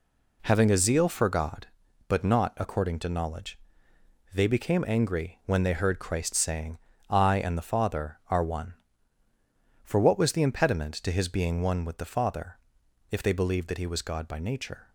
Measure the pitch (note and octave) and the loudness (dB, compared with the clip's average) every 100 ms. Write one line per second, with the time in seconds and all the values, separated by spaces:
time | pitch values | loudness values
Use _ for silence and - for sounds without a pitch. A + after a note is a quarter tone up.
0 | _ _ _ _ - G#2+ A2 G2 G2+ C#3 | _ _ _ _ 2 4 6 6 4 4
1 | F3 - G#2+ E2+ D#2 - - _ _ _ | 2 2 0 2 -2 -6 -18 _ _ _
2 | _ F#2+ F#2+ A#2 F#2 - - - F#2 E2 | _ 0 4 2 2 -4 -6 -2 -2 -2
3 | F2 E2+ E2 E2 - - - _ _ _ | -4 -2 -4 -6 -12 -16 -20 _ _ _
4 | - _ _ F#2 G2+ A#2+ - F3 A#2 A2+ | -20 _ _ 0 2 0 0 0 2 2
5 | A2+ F2 E2 - - F#2+ F#2 E2 G2 F#2 | 2 0 -4 -10 -2 2 2 2 0 -2
6 | - E2 - - - D#2+ D#2+ D#2 _ _ | -4 -4 -4 -4 -2 -4 -8 -12 _ _
7 | _ G2+ F#2+ G2 F2+ E2+ - A2+ A2 D#2 | _ 4 4 4 0 -4 -2 0 0 -2
8 | D2+ - _ F2+ E2 D#2 E2+ F2 _ _ | -6 -12 _ -2 0 -4 -10 -16 _ _
9 | _ _ _ _ _ _ _ _ - G#2 | _ _ _ _ _ _ _ _ -2 4
10 | B2 F#3+ E3 E3 C#3+ - D#3+ F2 D2+ - | 4 4 0 2 0 2 0 0 -4 -6
11 | - F2+ F2+ F#2+ F2 E2+ F#2 F2+ E2 - | -2 -2 -2 0 0 0 0 0 -4 -8
12 | F2 - A#2 D#2+ E2+ - _ _ _ _ | -6 -2 -2 -2 -12 -18 _ _ _ _
13 | _ G#2 G2+ F#2 F#2 F#2 F2 - F2 E2+ | _ -2 0 0 0 0 -2 -6 -4 -6
14 | - D#2+ D#2+ D#2 F2+ C3 - - - | -4 -6 -6 -6 -4 -6 -8 -14 -16